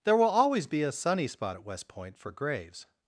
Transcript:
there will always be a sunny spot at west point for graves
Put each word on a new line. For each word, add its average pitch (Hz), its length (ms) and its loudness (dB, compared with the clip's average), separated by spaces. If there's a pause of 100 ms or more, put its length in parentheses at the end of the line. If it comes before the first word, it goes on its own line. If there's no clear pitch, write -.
there 214 140 6
will 226 80 6
always 226 400 2
be 151 160 -2
a 143 100 0
sunny 175 360 0
spot 95 300 -6
at 92 100 -16
west 98 220 -10
point 92 300 -14
for - 140 -12
graves 104 560 -8 (200)